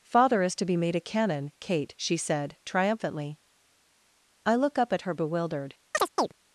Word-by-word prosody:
"Father 240 -3 +5
is 180 -1 +1
to 200 - -1
be 180 -2 +1
made 170 0 +1
a 170 - +1
canon, 165 -9 -1
Kate," 160 -8 -2
she 170 - 0
said, 150 -2 -2
triumphantly. 185 -7 -1 1.1
I 220 +2 +5
look 285 +2 +1
up 240 -4 +3
at 185 - +1
her 180 -2 -3
bewildered. 160 -4 -3
175 Hz, 155 wpm, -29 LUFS, 155-215 Hz, 1.1 s, Father